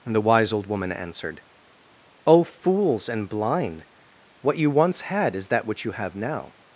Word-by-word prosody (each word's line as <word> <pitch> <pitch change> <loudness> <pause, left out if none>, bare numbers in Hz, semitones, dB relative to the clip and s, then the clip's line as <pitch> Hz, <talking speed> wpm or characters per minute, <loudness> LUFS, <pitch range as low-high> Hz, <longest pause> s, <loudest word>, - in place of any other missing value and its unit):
And 115 -2 -4
the 110 - +4
wise 110 0 +5
old 105 -2 -3
woman 95 -3 -3
answered," 85 -1 -8 0.8
O 165 +2 +9
fools 185 +4 0
and 110 -4 -4
blind! 105 -7 -3 0.6
What 145 +4 +1
you 150 -2 +3
once 160 +5 +3
had 195 - -1
is 95 0 -8
that - - +1
which - - -5
you - - -3
have - - -7
now - - -6
110 Hz, 180 wpm, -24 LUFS, 100-160 Hz, 0.8 s, O